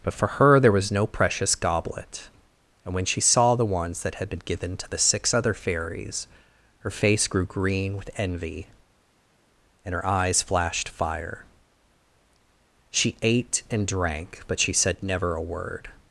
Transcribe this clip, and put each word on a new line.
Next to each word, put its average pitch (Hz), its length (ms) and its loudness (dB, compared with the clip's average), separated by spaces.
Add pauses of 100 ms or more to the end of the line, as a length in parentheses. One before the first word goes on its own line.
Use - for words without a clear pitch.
But 98 100 -2
for - 140 0
her 139 320 6
there 131 120 8
was 98 200 2
no 101 140 2
precious - 500 0
goblet, - 720 -4 (560)
and 92 80 -6
when 92 120 0
she - 160 -2
saw 120 340 6
the 120 100 2
ones 85 360 -2
that - 140 -4
had - 140 -6
been 90 120 -6
given 87 360 -6
to - 120 -12
the 90 80 -6
six - 360 0
other 117 200 0
fairies 85 720 -6 (520)
her - 100 -6
face 107 380 2
grew 92 180 0
green 95 500 -2
with 98 220 -12
envy, 85 500 -6 (1200)
and 90 80 -6
her 87 120 -4
eyes 92 360 2
flashed 87 480 0
fire. 80 560 -4 (1400)
She - 320 0
ate 120 480 0
and 104 180 0
drank, 85 600 -4
but - 120 -4
she - 140 0
said - 280 0
never 92 320 -2
a 80 80 -4
word. 85 460 -8 (240)